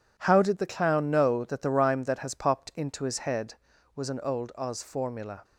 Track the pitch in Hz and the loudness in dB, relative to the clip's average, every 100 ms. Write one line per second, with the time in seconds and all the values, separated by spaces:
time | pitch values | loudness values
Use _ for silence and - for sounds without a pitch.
0 | _ _ - 190 196 196 185 - 170 151 | _ _ 6 6 6 0 -4 0 2 2
1 | 147 151 135 120 120 139 143 135 135 135 | 2 4 4 2 -4 -4 0 2 4 2
2 | 131 131 139 - 147 131 - - 143 - | -2 -4 -4 -2 0 0 -4 -8 -8 -4
3 | 135 117 - 120 113 - _ _ _ - | -6 -4 -4 -4 -6 -14 _ _ _ -8
4 | 135 131 135 127 120 - 127 117 - 135 | -6 -4 -4 -4 -6 -6 -6 -6 -8 -6
5 | 127 120 104 98 _ | -4 -6 -10 -12 _